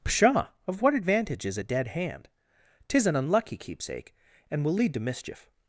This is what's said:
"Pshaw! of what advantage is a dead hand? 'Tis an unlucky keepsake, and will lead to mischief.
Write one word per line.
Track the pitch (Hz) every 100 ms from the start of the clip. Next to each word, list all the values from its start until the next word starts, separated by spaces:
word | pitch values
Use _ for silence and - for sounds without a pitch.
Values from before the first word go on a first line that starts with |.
"Pshaw! | - - 220 269 - _
of | - 190
what | 254
advantage | 285 180 208 214 127
is | 98 98
a |
dead | 101 127 120
hand? | 165 175 - - _ _ _ _ _ -
'Tis | 277 202
an | 143
unlucky | 139 208 220 110
keepsake, | - 78 - 62 - _ _ _ _
and | 147
will | 147
lead | 190 233
to | 127
mischief. | 117 123 - - _ _